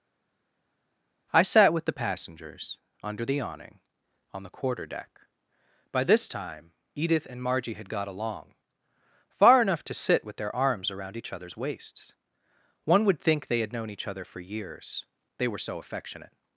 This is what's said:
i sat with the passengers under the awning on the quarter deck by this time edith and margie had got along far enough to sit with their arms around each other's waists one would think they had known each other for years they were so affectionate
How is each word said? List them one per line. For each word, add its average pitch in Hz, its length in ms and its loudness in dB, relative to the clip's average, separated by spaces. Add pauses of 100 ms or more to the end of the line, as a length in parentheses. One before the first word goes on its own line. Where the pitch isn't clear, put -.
(1300)
i 165 120 6
sat 196 320 6
with 160 100 -2
the - 80 0
passengers 80 840 -6 (240)
under 107 200 -6
the 139 160 0
awning 78 420 -8 (520)
on 98 100 -10
the 95 60 -14
quarter 120 380 -4
deck 71 240 -10 (800)
by 131 120 0
this 190 240 4
time 85 440 -8 (240)
edith 160 340 0
and 123 140 -10
margie 127 320 -2
had 98 160 -12
got 101 180 -4
along 95 460 -8 (760)
far 247 320 8
enough 190 240 0
to - 100 -4
sit - 300 4
with 104 120 -10
their 104 180 -4
arms 120 360 0
around 98 260 -8
each 113 140 -8
other's 90 240 -10
waists - 600 -8 (680)
one 196 200 4
would 185 160 4
think 156 260 2
they 117 140 2
had 110 140 -4
known 113 160 -6
each - 160 -8
other 95 180 -6
for - 160 -12
years 92 640 -8 (320)
they 123 100 -2
were 107 120 -4
so 95 200 -6
affectionate 82 540 -12 (240)